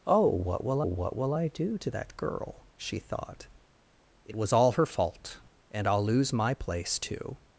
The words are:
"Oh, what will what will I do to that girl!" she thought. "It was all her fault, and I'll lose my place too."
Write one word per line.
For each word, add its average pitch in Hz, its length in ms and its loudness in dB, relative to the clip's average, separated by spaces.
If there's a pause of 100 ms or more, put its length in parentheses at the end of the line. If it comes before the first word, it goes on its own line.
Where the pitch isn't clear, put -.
"Oh, 202 240 6
what 90 340 0
will 135 180 0
what 90 340 -2
will 135 180 0
I 160 160 0
do 196 300 -4
to - 100 -4
that 107 260 -6
girl!" - 520 -6 (100)
she - 220 -8
thought. - 480 -8 (760)
"It 110 140 -12
was 110 180 0
all 120 200 6
her 120 140 2
fault, - 520 -4 (320)
and 104 160 -2
I'll 101 180 2
lose 127 280 2
my 120 220 0
place - 440 -4
too." - 380 -8 (240)